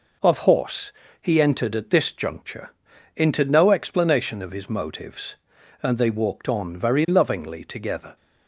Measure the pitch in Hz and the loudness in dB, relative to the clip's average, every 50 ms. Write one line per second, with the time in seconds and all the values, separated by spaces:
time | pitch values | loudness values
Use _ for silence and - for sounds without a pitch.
0 | _ _ _ _ - 180 151 - - 196 160 - - - - - - - _ _ | _ _ _ _ 2 2 2 4 4 4 4 4 2 -6 -8 -10 -10 -12 _ _
1 | - - _ _ _ - 160 156 151 147 139 - 131 107 104 110 107 _ - 160 | -20 -20 _ _ _ 0 2 4 4 4 2 0 -2 -4 -4 -6 -2 _ 2 2
2 | - - - - - 82 80 - _ - - - - - _ _ _ _ _ - | 2 0 -6 -4 -6 -6 -6 -8 _ -16 -14 -14 -16 -18 _ _ _ _ _ -20
3 | _ _ _ - 160 156 143 - 143 139 143 156 175 208 202 156 - - _ 180 | _ _ _ 0 2 2 2 2 2 4 6 6 6 6 4 2 0 -4 _ 0
4 | 175 165 156 123 - - 110 101 95 87 95 101 98 - 110 101 85 78 - - | 2 2 2 0 0 -4 -8 -8 -10 -8 -8 -10 -8 -4 -4 -4 -4 -6 -8 -12
5 | - - - - - - - _ _ _ _ _ _ - _ _ - 131 123 117 | -14 -14 -14 -14 -14 -14 -16 _ _ _ _ _ _ -20 _ _ -2 -2 0 2
6 | 123 117 107 107 110 104 - _ - - 120 104 95 87 85 87 104 117 127 147 | 0 0 0 0 -2 -2 -2 _ -4 -4 -4 -2 -4 -8 -6 -4 -2 0 0 0
7 | 160 170 180 185 151 - 113 87 78 80 82 82 85 - - 107 104 107 92 82 | 0 2 2 2 2 2 -2 -6 -6 -10 -10 -12 -12 -12 -12 -8 -6 -6 -6 -6
8 | - 78 - _ _ _ _ _ _ | -8 -16 -20 _ _ _ _ _ _